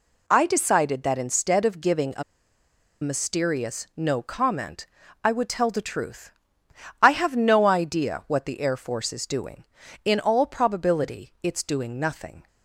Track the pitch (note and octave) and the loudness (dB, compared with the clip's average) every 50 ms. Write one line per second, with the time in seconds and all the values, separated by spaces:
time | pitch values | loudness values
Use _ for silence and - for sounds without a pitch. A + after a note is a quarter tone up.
0 | _ _ _ _ _ _ G3 A#3+ D#4 E4+ - - - - G#3+ F3 D3+ C#3+ C#3 C3 | _ _ _ _ _ _ 4 4 4 4 2 0 2 2 4 4 4 2 -2 -4
1 | C3+ C#3 C3 B2+ B2 B2+ - - - - F3 G3+ G3+ A3+ F#3+ E3 D#3 F3+ F3 D#3 | -2 -2 -2 -2 -2 -2 -2 -2 0 2 2 2 2 0 -2 0 0 0 2 2
2 | C#3+ C3+ C3 - D3 _ _ _ _ _ _ _ _ _ _ _ _ _ _ _ | 0 -4 -4 -8 -12 _ _ _ _ _ _ _ _ _ _ _ _ _ _ _
3 | D3+ C#3+ C#3 - - - - E3+ E3+ E3+ D#3 C3 A#2+ A2+ - - - _ _ - | -6 -4 -4 -4 -6 -2 -2 0 0 2 0 0 -2 -4 -6 -8 -14 _ _ -4
4 | D#3+ D#3 C#3 A#2+ - - - - B3+ C4 G3+ C#3 A2 D2+ - - - _ _ _ | 0 0 0 0 -4 -8 -2 0 0 0 0 -2 -6 -8 -12 -16 -18 _ _ _
5 | - - - _ - A3 A#3 A#3 B3 - - - A#3+ A#3 G3 G#3+ - - - D3+ | -20 -20 -20 _ 0 0 2 2 -2 -4 0 0 0 0 0 -4 -6 -4 -6 -6
6 | A2 - A2+ - - - _ _ _ _ _ _ _ _ _ - - - - _ | -6 -6 -10 -18 -20 -20 _ _ _ _ _ _ _ _ _ -20 -20 -20 0 _
7 | - B3+ C#4+ - F4 E4 C4+ A#3+ A3+ A3+ A3 G#3+ G#3 G3+ F#3+ F3+ E3+ D3+ E3 E3 | 6 6 6 6 -2 0 0 2 4 6 6 6 6 4 4 2 0 -2 -2 -2
8 | D3 A2+ E2 - - - D#3 C3+ - - C3 - D3 C#3 C3 - - - B2 A2+ | -2 -2 -4 -6 -6 -2 -2 -2 -2 -4 -6 -2 -2 -2 -2 -4 -6 -6 -6 -4
9 | G#2+ - - A#2+ - _ D3 B2+ - - - - - _ _ _ - - - - | -6 -6 -8 -8 -8 _ -6 -6 -6 -8 -14 -18 -20 _ _ _ -20 -20 -20 -6
10 | _ - G#3+ G#3 - G#3+ A3 A#3+ C#4+ C#4+ - - B3 A#3 G#3 F3+ E3 F3+ E3+ D#3 | _ 0 0 2 2 2 2 2 2 0 0 0 0 0 0 0 2 2 2 2
11 | C3+ - A#2 G#2 F#2+ - _ _ - F3 E3+ - - - D3+ C3+ B2 A#2 A#2+ B2+ | 0 -4 -6 -14 -16 -20 _ _ -6 -6 -4 -4 -6 -4 -4 -4 -4 -6 -6 -4
12 | D3+ D#3+ - - - - - - _ _ _ _ | -4 -4 -4 -6 -14 -16 -16 -20 _ _ _ _